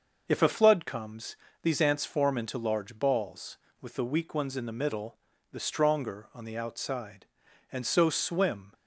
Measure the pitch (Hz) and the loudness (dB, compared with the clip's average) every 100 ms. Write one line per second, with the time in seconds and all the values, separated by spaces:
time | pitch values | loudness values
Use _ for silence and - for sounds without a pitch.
0 | _ _ - 147 156 - 214 190 - 120 | _ _ -2 2 2 6 6 6 0 -8
1 | 110 110 - - - _ 170 151 151 147 | -8 -12 -14 -16 -20 _ -2 2 2 2
2 | - - 143 135 113 127 113 110 98 107 | -2 0 2 0 -4 -2 0 0 -2 -2
3 | 139 123 98 78 - - _ _ 123 - | 2 2 -2 -10 -16 -16 _ _ -8 -4
4 | 123 156 165 156 139 131 117 113 143 107 | 0 -2 -2 -4 -2 -4 -6 -4 -2 -2
5 | 110 _ _ _ _ 127 - - 151 151 | -6 _ _ _ _ -8 -8 2 2 4
6 | 117 101 - 127 113 113 117 - - 131 | -2 -8 -12 -12 -8 -6 -6 -8 -6 -6
7 | 104 101 _ _ _ _ _ 131 120 - | -8 -16 _ _ _ _ _ -8 0 4
8 | 165 - - 170 185 101 98 _ | 4 2 -4 0 0 -2 -12 _